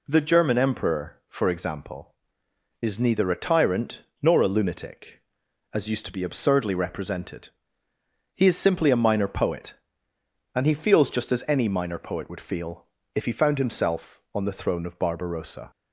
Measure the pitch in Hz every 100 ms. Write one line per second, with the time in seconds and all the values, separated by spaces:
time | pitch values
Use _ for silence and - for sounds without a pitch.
0 | - 156 151 170 160 120 135 120 92 78
1 | 76 _ _ - 98 85 87 76 - 65
2 | - _ _ _ _ _ _ _ 113 101
3 | 123 107 92 87 - 165 120 92 117 -
4 | _ _ 151 170 101 101 95 - - -
5 | - - _ _ _ _ _ 107 101 110
6 | - 98 90 - 143 139 110 90 87 -
7 | 95 90 87 - - _ _ _ _ _
8 | _ _ _ - 190 180 196 185 151 120
9 | 113 107 101 - 101 69 - - _ _
10 | _ _ _ _ _ 127 139 151 214 185
11 | 139 - - 120 - 139 113 95 87 85
12 | - 87 76 90 - 90 85 82 _ _
13 | _ - 123 110 151 139 127 - 92 82
14 | - - _ 107 101 - - 87 87 -
15 | 87 82 87 82 78 - 58 _ _